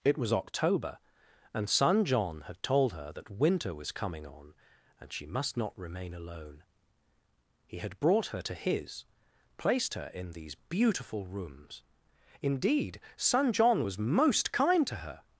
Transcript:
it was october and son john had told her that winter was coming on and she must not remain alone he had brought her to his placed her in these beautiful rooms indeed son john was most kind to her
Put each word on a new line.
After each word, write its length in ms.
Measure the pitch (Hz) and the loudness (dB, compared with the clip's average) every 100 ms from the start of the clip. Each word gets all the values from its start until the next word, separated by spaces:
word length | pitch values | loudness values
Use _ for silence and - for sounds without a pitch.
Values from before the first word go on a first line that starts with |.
it 140 | 139 143 | 2 2
was 160 | 113 | 2
october 640 | 104 - - 165 190 80 - _ _ _ _ _ | 2 0 0 2 2 -2 -8 _ _ _ _ _
and 160 | 113 104 | -4 0
son 360 | - 143 208 | 2 4 4
john 360 | 175 127 90 78 | 4 2 0 -4
had 200 | 78 87 | -10 -8
told 300 | - 139 131 | 2 4 2
her 180 | 90 73 | 0 -8
that 160 | 87 - | -10 -12
winter 460 | 101 151 185 98 | 0 2 2 -2
was 160 | 76 76 | -6 -8
coming 340 | - 98 80 | -4 -4 -4
on 300 | 76 69 73 - _ _ _ _ | -10 -14 -20 -20 _ _ _ _
and 120 | - | -12
she 140 | - | -10
must 320 | 73 110 143 - | -6 -4 -4 -4
not 200 | 107 - | -4 -6
remain 360 | 85 87 90 | -8 -6 -8
alone 500 | 87 85 82 76 73 _ _ _ _ _ _ _ _ _ _ | -8 -10 -10 -12 -16 _ _ _ _ _ _ _ _ _ _
he 140 | _ 90 | _ -8
had 200 | 101 95 | -8 0
brought 280 | 151 202 170 | 4 4 0
her 140 | 95 | -6
to 100 | - | -6
his 520 | 90 180 123 73 - - _ _ _ _ - | -4 -2 -2 -4 -14 -16 _ _ _ _ -4
placed 360 | - 262 - | -2 0 -2
her 160 | - 73 | -6 -8
in 200 | 90 92 | -8 -8
these 240 | 82 78 | -10 -12
beautiful 720 | - _ 180 233 - - 107 92 | -14 _ 2 2 2 -4 -6 -6
rooms 560 | 98 85 69 73 - _ _ _ _ _ - | -6 -8 -12 -18 -20 _ _ _ _ _ -4
indeed 600 | 143 139 196 294 101 85 - - | -2 2 2 2 0 -6 -18 -4
son 340 | - 247 277 | 2 4 4
john 340 | 220 233 202 | 6 6 6
was 160 | 101 95 | 2 0
most 540 | 107 180 302 - - | 2 4 4 4 0
kind 340 | - 294 359 285 | 2 4 4 2
to 100 | 85 | -2
her 260 | 76 - _ | -8 -10 _